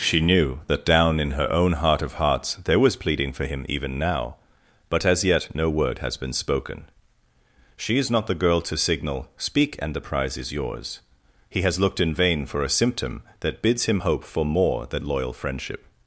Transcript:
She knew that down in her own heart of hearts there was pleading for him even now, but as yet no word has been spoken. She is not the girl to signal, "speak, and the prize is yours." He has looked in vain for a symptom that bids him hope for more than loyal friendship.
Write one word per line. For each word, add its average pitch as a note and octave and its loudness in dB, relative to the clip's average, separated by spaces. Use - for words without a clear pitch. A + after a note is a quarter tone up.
She - 2
knew D#2+ 4
that - -2
down E2 4
in D2 -2
her C#2 -2
own F2 2
heart D2+ 2
of C#2+ -6
hearts C#2+ 0
there F2 2
was B2+ 4
pleading C#2 -2
for C#2 -4
him C2+ -6
even C2+ -4
now, C#2+ -2
but E2 0
as F2+ 4
yet E2+ 2
no D#2+ 0
word C#2+ 0
has B1 -6
been C2 -8
spoken. - -4
She A#2+ 0
is C3 -2
not A2+ 2
the E2+ -2
girl E2+ 4
to - -6
signal, C#2+ -2
"speak, - 0
and D2+ -6
the - -4
prize C2+ -2
is B1+ -8
yours." B1 -6
He F#2+ 0
has F2+ 2
looked - 2
in D#2+ 2
vain E2 2
for C#2+ -2
a C#2 0
symptom C2 -2
that D#2+ -2
bids A#2+ 2
him F#2 2
hope E2+ 0
for D#2 -2
more D2+ 2
than D2 -6
loyal C2 -2
friendship. - -8